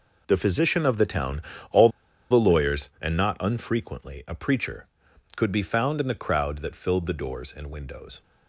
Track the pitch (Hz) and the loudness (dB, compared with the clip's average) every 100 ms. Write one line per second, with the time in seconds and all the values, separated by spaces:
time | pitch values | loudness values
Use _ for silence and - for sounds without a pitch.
0 | _ _ - 95 104 90 165 175 151 110 | _ _ 0 2 2 2 2 2 0 2
1 | 104 85 65 71 - - - 98 113 - | 0 0 -4 -6 -10 -18 2 8 8 6
2 | _ _ _ 120 107 82 71 71 - _ | _ _ _ 4 6 4 2 -2 -6 _
3 | 78 82 101 - 95 117 - 113 - - | -4 0 -2 -2 -4 -4 -4 -4 -4 -14
4 | 67 67 - 85 - 139 - 52 - _ | -12 -14 -12 -6 -2 -2 -2 -10 -18 _
5 | _ _ _ - 110 104 95 117 131 151 | _ _ _ -2 0 0 0 0 0 -2
6 | 131 120 - 78 71 73 71 - 92 92 | -2 -4 -2 0 0 -4 -8 -6 -2 -2
7 | 85 78 67 64 64 - 73 73 67 - | -2 -6 -6 -8 -10 -12 -12 -10 -12 -14
8 | - - _ _ | -16 -20 _ _